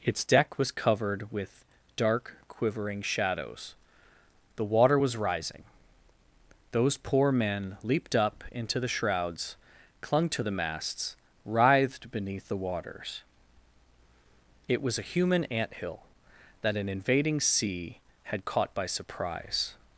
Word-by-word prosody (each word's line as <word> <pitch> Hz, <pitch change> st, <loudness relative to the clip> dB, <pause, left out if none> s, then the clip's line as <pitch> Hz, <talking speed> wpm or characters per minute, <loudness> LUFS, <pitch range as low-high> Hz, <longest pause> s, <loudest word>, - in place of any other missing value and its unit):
Its -, -, 0 dB
deck -, -, +5 dB
was -, -, +1 dB
covered 105 Hz, -1 st, 0 dB
with 100 Hz, -3 st, -5 dB, 0.5 s
dark, 115 Hz, +1 st, +1 dB, 0.2 s
quivering 105 Hz, -2 st, -3 dB
shadows. -, -, -2 dB, 0.8 s
The 110 Hz, -, -2 dB
water 115 Hz, +7 st, +6 dB
was 135 Hz, -4 st, +2 dB
rising. 105 Hz, -1 st, -3 dB, 1.1 s
Those 130 Hz, +4 st, +3 dB
poor 135 Hz, +1 st, +3 dB
men 100 Hz, -5 st, 0 dB
leaped 135 Hz, +9 st, -1 dB
up 105 Hz, 0 st, +2 dB
into 120 Hz, 0 st, -2 dB
the 125 Hz, -, -2 dB
shrouds, 90 Hz, -8 st, -1 dB, 0.4 s
clung 155 Hz, +3 st, +2 dB
to 125 Hz, -, -1 dB
the 105 Hz, -, -2 dB
masts, 80 Hz, -4 st, -3 dB, 0.3 s
writhed 125 Hz, +2 st, +4 dB
beneath 95 Hz, -3 st, -6 dB
the 100 Hz, -, -3 dB
waters. 90 Hz, -2 st, -7 dB, 1.5 s
It 125 Hz, -, +2 dB
was 120 Hz, -5 st, -1 dB
a 100 Hz, -, -8 dB
human 180 Hz, -1 st, +3 dB
anthill 115 Hz, -4 st, -5 dB, 0.6 s
that 105 Hz, -1 st, +1 dB
an 100 Hz, -1 st, -2 dB
invading 135 Hz, +10 st, +2 dB
sea 90 Hz, -9 st, +2 dB, 0.3 s
had -, -, -5 dB
caught -, -, -1 dB
by -, -, -2 dB
surprise! -, -, -3 dB
110 Hz, 125 wpm, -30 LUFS, 100-130 Hz, 1.5 s, water